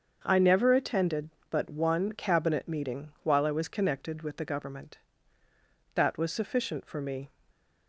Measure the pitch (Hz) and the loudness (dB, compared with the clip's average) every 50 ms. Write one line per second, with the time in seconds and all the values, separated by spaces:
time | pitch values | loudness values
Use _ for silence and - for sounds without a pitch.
0 | _ _ _ _ - - 185 190 185 180 185 190 233 254 254 269 262 - - 196 | _ _ _ _ -2 2 4 6 6 6 6 6 6 4 4 4 2 0 0 0
1 | 185 170 156 151 151 160 _ _ _ _ - - - - 147 151 160 165 165 170 | 0 2 0 -2 -6 -8 _ _ _ _ -2 -2 -2 -2 -4 -2 0 0 2 0
2 | 190 214 214 - - - 175 165 156 165 160 139 - - 160 151 143 131 123 139 | 0 -2 -4 -6 0 2 2 2 2 2 0 0 -2 -4 -6 -4 -4 -4 -6 -8
3 | 147 151 - _ _ 160 147 143 147 151 147 156 160 - - - 202 170 139 135 | -10 -14 -18 _ _ 2 2 4 2 2 0 -2 -4 -4 -2 0 0 0 0 -2
4 | - 160 160 156 156 151 143 - 160 - 147 143 - 143 139 139 143 147 - _ | -6 -8 -8 -6 -8 -10 -8 -8 -6 -4 -4 -6 -6 -8 -12 -12 -14 -16 -20 _
5 | _ _ _ _ _ _ _ _ _ _ _ _ _ _ _ _ _ _ _ 185 | _ _ _ _ _ _ _ _ _ _ _ _ _ _ _ _ _ _ _ 2
6 | 151 139 - - 165 160 - - 208 - - 254 - - 165 143 - - - 151 | 2 2 2 -2 -4 -4 -2 -6 -6 -2 -2 -4 -2 -2 -8 -8 -8 -8 -8 -6
7 | 139 139 135 131 139 139 _ _ _ _ _ _ _ _ _ _ _ | -6 -6 -6 -8 -10 -14 _ _ _ _ _ _ _ _ _ _ _